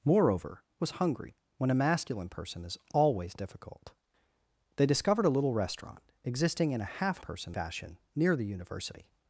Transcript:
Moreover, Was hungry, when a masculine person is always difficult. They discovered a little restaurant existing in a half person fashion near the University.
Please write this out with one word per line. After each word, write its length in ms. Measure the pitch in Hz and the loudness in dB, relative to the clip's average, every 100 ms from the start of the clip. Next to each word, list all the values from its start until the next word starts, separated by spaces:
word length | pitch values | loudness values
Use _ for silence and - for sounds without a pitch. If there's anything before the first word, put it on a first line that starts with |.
Moreover, 600 | 139 202 156 92 - - _ _ | 6 6 6 4 -4 -14 _ _
Was 100 | 160 | -6
hungry, 440 | - 180 131 123 _ _ _ | 0 -2 -2 -8 _ _ _
when 100 | 131 | 2
a 60 | |
masculine 540 | 131 143 170 - 110 90 | 4 4 2 -2 -6 -6
person 360 | - 90 87 | -8 -10 -10
is 140 | 87 - _ | -10 -12 _
always 400 | 147 151 104 87 | 4 4 2 -4
difficult. 580 | - 98 - - - - _ _ _ _ _ _ _ _ - | -8 -10 -10 -18 -18 -20 _ _ _ _ _ _ _ _ 2
They 100 | 139 | 4
discovered 380 | 143 - 208 | 4 4 4
a 60 | 196 | 4
little 220 | 135 139 | 2 2
restaurant 480 | 113 92 - - - _ _ | 0 -2 -4 -12 -18 _ _
existing 460 | 139 123 165 - 160 | -6 0 0 2 0
in 100 | 123 | 0
a 40 | |
half 340 | 98 - 190 175 | -4 -2 -2 -2
person 360 | - 85 - | -8 -10 -8
fashion 480 | 90 85 - - 85 _ | -6 -6 -8 -12 -16 _
near 200 | 147 175 | 0 2
the 100 | 151 | 2
University. 680 | 104 95 90 - - - - _ | -2 -6 -8 -8 -8 -12 -20 _